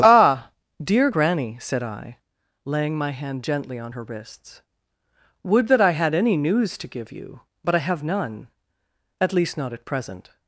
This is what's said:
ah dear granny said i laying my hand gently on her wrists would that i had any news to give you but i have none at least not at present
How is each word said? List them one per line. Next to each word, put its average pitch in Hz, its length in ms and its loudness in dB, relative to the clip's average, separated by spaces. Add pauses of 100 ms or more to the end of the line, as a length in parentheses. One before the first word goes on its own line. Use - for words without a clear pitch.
ah 185 480 6 (320)
dear 240 280 2
granny 151 500 0
said 123 240 -4
i 113 360 -10 (460)
laying 151 320 -2
my 147 140 -4
hand 135 320 -8
gently 131 360 -4
on 117 140 -10
her 117 140 -10
wrists - 580 -14 (800)
would 220 260 2
that 262 120 4
i 190 120 6
had 156 220 0
any 202 220 2
news 185 420 0
to - 100 -10
give 117 220 -10
you 101 300 -14 (240)
but 170 100 0
i 170 40 2
have 151 260 -2
none 131 440 -6 (720)
at 190 120 2
least 175 240 0
not 131 160 -6
at - 140 -14
present 113 440 -6 (180)